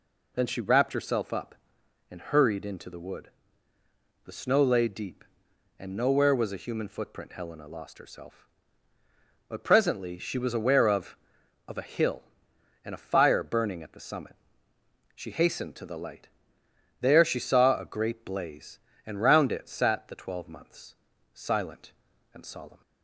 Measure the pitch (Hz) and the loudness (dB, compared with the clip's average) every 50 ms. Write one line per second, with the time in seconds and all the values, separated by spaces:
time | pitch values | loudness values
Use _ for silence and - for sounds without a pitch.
0 | _ _ _ _ _ _ _ - 127 120 - 123 101 101 123 135 139 - - 120 | _ _ _ _ _ _ _ -4 -2 -2 -2 -6 2 4 4 4 4 2 -2 -6
1 | - - 123 110 98 - 117 98 - _ - _ _ _ _ _ _ _ _ _ | -4 -2 -2 -2 -2 -2 -4 -6 -6 _ -20 _ _ _ _ _ _ _ _ _
2 | _ _ 101 87 - - - 147 139 117 104 98 90 104 101 87 - - 87 87 | _ _ -18 -16 -10 0 2 4 4 4 2 -2 -4 -6 -8 -8 -10 -12 -12 -10
3 | 85 92 95 80 76 - _ _ _ _ _ _ _ _ _ _ _ _ _ _ | -8 -8 -8 -10 -10 -16 _ _ _ _ _ _ _ _ _ _ _ _ _ _
4 | _ _ _ _ _ - - - - 127 131 143 143 127 123 120 120 113 101 - | _ _ _ _ _ -16 -16 -10 -4 0 2 4 4 4 4 2 2 0 -2 -6
5 | 107 92 - _ - _ _ _ _ _ _ _ _ _ _ _ 98 95 95 104 | -8 -8 -10 _ -20 _ _ _ _ _ _ _ _ _ _ _ -10 -8 -4 -2
6 | 120 135 139 139 143 143 139 123 117 101 98 92 - 117 113 110 107 98 - - | 0 2 2 4 4 4 4 2 0 -2 -2 -8 -6 -6 -6 -6 -6 -8 -6 -8
7 | 107 - - - 85 - - - 87 85 82 78 76 73 80 82 78 - - - | -8 -8 -8 -12 -12 -12 -10 -10 -8 -8 -8 -12 -12 -12 -10 -10 -12 -12 -14 -18
8 | - - - - 71 73 _ _ _ _ _ _ _ _ _ _ _ _ _ _ | -18 -18 -16 -16 -16 -16 _ _ _ _ _ _ _ _ _ _ _ _ _ _
9 | _ _ _ _ _ _ _ _ _ _ 113 110 _ - 180 226 196 180 120 98 | _ _ _ _ _ _ _ _ _ _ -10 -10 _ 6 6 6 6 2 -2 -2
10 | 95 90 90 90 - - - 127 123 123 110 117 107 123 139 139 120 107 101 98 | -6 -8 -8 -8 -8 -6 -4 -2 -2 0 -2 0 2 4 6 6 6 6 4 2
11 | 92 - - _ _ _ _ _ _ _ _ _ _ - 104 101 90 - - - | 0 -6 -20 _ _ _ _ _ _ _ _ _ _ -10 -10 -10 -10 -10 -2 0
12 | 160 117 76 65 _ _ _ _ _ _ _ _ _ _ _ _ _ 104 98 - | 0 0 0 -4 _ _ _ _ _ _ _ _ _ _ _ _ _ -10 -10 -10
13 | - _ - 135 143 143 117 95 80 78 - 117 113 107 92 85 80 - - 82 | -6 _ 4 4 6 6 4 2 0 0 0 0 0 0 -4 -6 -10 -14 -16 -18
14 | - - 107 92 78 - - _ _ _ _ _ _ _ _ _ _ _ _ _ | -12 -10 -10 -10 -10 -12 -18 _ _ _ _ _ _ _ _ _ _ _ _ _
15 | _ _ _ - - 110 - - 170 175 - - 98 78 69 - - 82 82 82 | _ _ _ -14 -12 -10 0 0 0 0 0 -4 -8 -8 -8 -12 -10 -10 -8 -8
16 | 85 80 73 - - _ _ _ _ _ _ _ _ _ _ _ _ _ _ _ | -8 -10 -12 -14 -20 _ _ _ _ _ _ _ _ _ _ _ _ _ _ _
17 | 120 131 147 160 165 - - 123 - - 143 123 127 135 120 90 92 - - 107 | 2 6 6 6 6 6 2 -4 -2 2 4 6 6 6 4 2 -4 -8 -4 -2
18 | 110 113 117 - _ - 95 98 90 82 73 76 - - - _ _ _ _ _ | -2 -2 -2 -6 _ -6 -4 -4 -4 -6 -10 -14 -18 -20 -20 _ _ _ _ _
19 | _ 110 104 98 107 127 151 160 147 117 101 - - - - - 123 113 110 - | _ -10 -6 2 4 6 6 6 4 2 -2 -4 -6 -12 -4 0 0 0 0 -2
20 | _ - 95 - - - 90 90 85 82 80 73 71 _ - - - - _ _ | _ -18 -18 -12 -10 -8 -8 -8 -8 -10 -16 -16 -18 _ -20 -20 -20 -20 _ _
21 | _ _ _ _ _ _ _ - - - 113 104 95 82 76 _ - - _ _ | _ _ _ _ _ _ _ -14 -4 -2 -2 -2 -2 -6 -10 _ -20 -20 _ _
22 | _ _ _ _ _ _ _ 87 - - - 85 78 - - _ _ _ _ _ | _ _ _ _ _ _ _ -18 -18 -14 -14 -14 -14 -14 -18 _ _ _ _ _